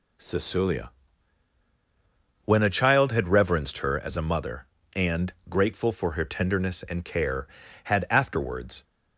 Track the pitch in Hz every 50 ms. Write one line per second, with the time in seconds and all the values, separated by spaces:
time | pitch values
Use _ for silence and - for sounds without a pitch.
0 | _ _ _ _ - - - 85 - - - 92 95 92 80 57 55 - _ _
1 | _ _ _ _ _ _ _ _ _ _ _ _ _ _ _ _ _ _ _ _
2 | _ _ _ _ _ _ _ _ _ - 107 110 107 101 92 - 127 131 139 139
3 | 139 135 117 113 101 87 95 101 101 85 87 80 69 65 - - - 69 69 69
4 | - 69 78 85 78 80 82 78 67 64 60 64 - _ _ _ _ _ - 92
5 | 92 87 82 85 90 90 - _ _ - 85 95 98 110 - - - 117 107 -
6 | - 85 78 85 78 - - - 92 92 98 92 92 92 87 - - - 87 87
7 | 85 - - 85 78 67 67 67 67 - - - - - - - _ - 107 98
8 | 87 - 110 131 131 - - 76 69 64 62 64 62 64 - - _ _ _ _
9 | _ _ _